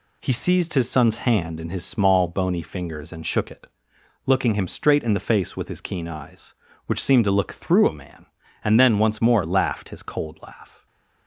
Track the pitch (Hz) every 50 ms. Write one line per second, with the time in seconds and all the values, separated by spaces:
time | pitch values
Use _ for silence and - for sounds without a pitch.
0 | _ _ _ _ - - 120 - - 180 180 180 170 170 - 143 120 - - 131
1 | 120 113 107 - - 123 117 98 80 82 82 80 82 82 90 90 - - - -
2 | 98 95 95 92 90 85 85 98 92 92 90 85 80 - - 95 90 85 80 78
3 | 73 - - 82 80 - - - 196 - - - - _ _ _ _ _ _ _
4 | _ _ _ _ _ - 131 127 - 120 104 104 95 87 - - - 151 147 147
5 | - 117 104 95 - - 113 104 90 - - - - - 90 - _ - - 90
6 | 82 82 80 78 73 78 87 - - - _ _ _ _ _ _ _ - 90 -
7 | - - 139 123 107 101 98 101 95 - - - - - 170 214 214 107 78 71
8 | 67 - - - - _ _ _ _ _ _ _ - 107 107 117 131 127 110 101
9 | 107 110 107 - 113 120 120 104 - 82 92 95 87 76 - - - - - -
10 | - - - 95 82 78 78 - - - - - - - - _ _ _ _ _
11 | _ _ _ _ _